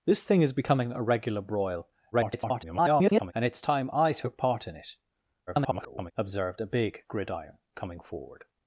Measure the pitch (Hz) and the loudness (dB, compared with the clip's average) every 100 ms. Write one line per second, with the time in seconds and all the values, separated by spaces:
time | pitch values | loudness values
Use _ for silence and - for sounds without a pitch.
0 | - 208 - 196 147 131 - 135 120 127 | 2 2 4 4 6 2 2 2 2 -2
1 | 113 120 120 104 101 104 98 87 - _ | 2 2 2 -4 -2 -2 0 -2 -8 _
2 | _ 117 107 - 110 - 82 87 170 147 | _ 0 0 -2 -2 -2 -4 0 4 6
3 | 196 208 92 113 120 - - 143 131 143 | 6 4 0 0 0 0 0 0 0 2
4 | 160 147 110 - 127 117 - 80 - - | 2 2 -4 -2 0 0 -6 -12 -16 -18
5 | _ _ _ _ - 90 135 95 - 117 | _ _ _ _ -4 -2 0 -2 -6 -10
6 | 90 - 98 101 92 92 107 123 107 - | -6 -4 -2 -2 -2 -4 -4 -2 -2 -4
7 | _ 107 95 85 76 - _ - 92 85 | _ -6 -6 -8 -10 -20 _ -12 -12 -12
8 | - 82 64 - - _ | -12 -12 -12 -18 -20 _